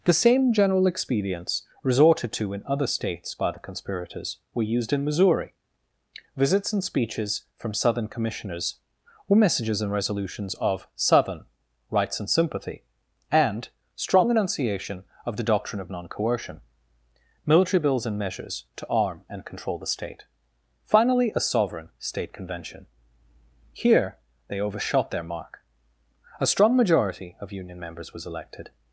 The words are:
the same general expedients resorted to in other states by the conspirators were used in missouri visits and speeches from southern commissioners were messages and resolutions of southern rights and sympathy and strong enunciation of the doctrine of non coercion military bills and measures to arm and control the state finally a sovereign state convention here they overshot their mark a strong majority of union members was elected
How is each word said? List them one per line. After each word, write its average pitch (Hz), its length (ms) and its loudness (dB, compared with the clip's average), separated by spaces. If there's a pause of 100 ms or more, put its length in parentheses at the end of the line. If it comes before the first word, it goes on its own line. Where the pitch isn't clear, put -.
the 175 80 6
same 254 380 4
general 190 360 4
expedients 98 720 -2 (220)
resorted 135 500 4
to 101 200 -2
in 101 120 -8
other 139 220 -2
states - 480 -6
by 92 180 -2
the 90 80 -12
conspirators 92 760 -8 (180)
were 120 80 0
used 113 300 0
in 139 100 0
missouri 151 520 2 (840)
visits 156 360 2
and 202 120 -2
speeches 117 580 -2 (140)
from 107 180 -6
southern 113 320 0
commissioners 107 680 -6 (500)
were 196 80 4
messages 117 460 2
and 101 100 0
resolutions 101 680 -4
of 98 340 -2
southern 113 520 2 (440)
rights 101 300 0
and 101 100 -6
sympathy - 540 -2 (440)
and 127 420 0 (260)
strong 190 340 4
enunciation 117 720 -2 (240)
of 107 80 -4
the 113 80 -4
doctrine 107 380 0
of 87 100 -10
non 87 160 -8
coercion 110 540 -4 (840)
military 175 360 4
bills 135 260 2
and 107 100 -2
measures - 500 -6 (100)
to - 100 -12
arm 98 420 -2
and 101 160 -10
control 92 340 -6
the 90 60 -10
state - 380 -8 (640)
finally 247 500 4
a - 60 -2
sovereign 90 480 -2 (100)
state - 340 -8
convention 87 540 -10 (840)
here 143 440 2 (300)
they 98 140 -4
overshot 104 500 0
their 85 140 -4
mark 85 340 -8 (800)
a 139 80 0
strong 233 300 4
majority 117 640 2
of 95 100 -10
union 90 300 -10
members 85 320 -10
was 85 120 -10
elected 82 460 -10 (220)